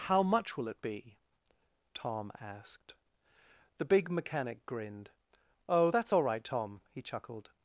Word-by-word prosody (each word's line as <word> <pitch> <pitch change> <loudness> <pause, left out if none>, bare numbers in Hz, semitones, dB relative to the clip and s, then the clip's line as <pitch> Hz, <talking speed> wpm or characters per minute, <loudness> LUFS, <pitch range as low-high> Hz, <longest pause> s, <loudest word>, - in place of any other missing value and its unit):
"How 190 +1 +6
much 225 +5 +2
will - - -3
it 110 - -9
be?" 105 0 -8 0.7
Tom 110 -3 -6
asked. 100 -2 -14 0.8
The - - -3
big 195 -2 +5
mechanic 150 -8 -3
grinned. 105 -4 -9 0.6
"Oh, 170 -1 +6
that's 230 0 +2
all 190 - +7
right, 110 0 -1
Tom," 100 -3 -4
he - - -11
chuckled. 115 -3 -10
115 Hz, 140 wpm, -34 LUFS, 105-175 Hz, 0.8 s, all